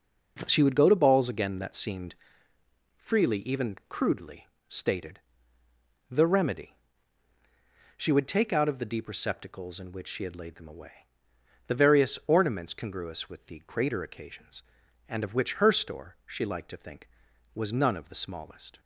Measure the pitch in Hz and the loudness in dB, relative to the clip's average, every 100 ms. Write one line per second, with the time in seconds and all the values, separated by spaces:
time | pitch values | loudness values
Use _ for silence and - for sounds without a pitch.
0 | _ _ _ - - - 139 131 160 202 | _ _ _ -12 0 4 6 6 6 8
1 | 147 131 123 107 98 95 95 - - 92 | 8 6 4 -2 -4 -4 -6 -6 -6 -6
2 | 90 - _ _ _ _ _ _ _ _ | -10 -14 _ _ _ _ _ _ _ _
3 | - 220 151 104 120 131 120 98 _ - | 0 2 4 0 -2 -2 -4 -6 _ -2
4 | 254 147 78 73 _ _ _ - - 92 | 0 0 -4 -16 _ _ _ -4 -2 -4
5 | 80 95 _ _ _ _ _ _ _ _ | -6 -18 _ _ _ _ _ _ _ _
6 | _ 127 165 196 156 90 - _ _ _ | _ 2 4 4 2 -4 -10 _ _ _
7 | _ _ _ _ _ _ _ _ _ _ | _ _ _ _ _ _ _ _ _ _
8 | - 143 135 196 226 160 151 135 113 113 | 2 2 2 -2 2 2 0 -2 -4 -4
9 | 110 104 110 - - - 90 87 92 92 | -4 -4 -4 -4 -8 -10 -10 -10 -10 -10
10 | - - 95 87 85 82 80 80 73 - | -10 -8 -8 -8 -14 -14 -16 -16 -18 -20
11 | _ _ _ _ _ _ - 123 143 147 | _ _ _ _ _ _ -6 4 6 6
12 | 131 - - 165 170 98 85 - 110 92 | 4 -2 2 2 2 -4 -8 -8 -8 -6
13 | 85 80 - 85 - 78 - - 139 107 | -8 -8 -10 -14 -14 -16 -8 -2 0 -2
14 | 78 - 73 - _ - _ _ _ _ | -6 -12 -16 -16 _ -20 _ _ _ _
15 | _ 117 104 117 151 - 214 - - 69 | _ -6 -2 0 -2 4 4 4 -2 -8
16 | 73 _ - - 107 90 - - - 73 | -12 _ -14 -4 -4 -4 -8 -14 -14 -16
17 | - _ _ _ _ 110 107 123 139 90 | -20 _ _ _ _ -6 -4 2 0 0
18 | 78 - - 85 76 - - - | -6 -8 -6 -8 -12 -16 -20 -20